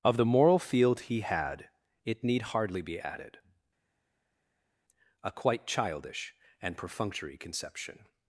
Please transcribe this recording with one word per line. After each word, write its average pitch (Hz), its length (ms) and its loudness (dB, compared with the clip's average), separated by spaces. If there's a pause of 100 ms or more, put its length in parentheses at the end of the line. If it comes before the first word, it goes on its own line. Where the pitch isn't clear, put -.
Of 117 140 4
the 120 80 6
moral 139 320 8
field 123 440 4
he 113 200 -4
had, 80 480 -4 (360)
it 113 180 -4
need 123 180 2
hardly 104 400 -2
be 82 180 -8
added, - 380 -12 (1900)
a 98 80 -4
quite - 340 -2
childish - 720 -6 (260)
and 87 160 -8
perfunctory 87 600 -8
conception. - 720 -12 (220)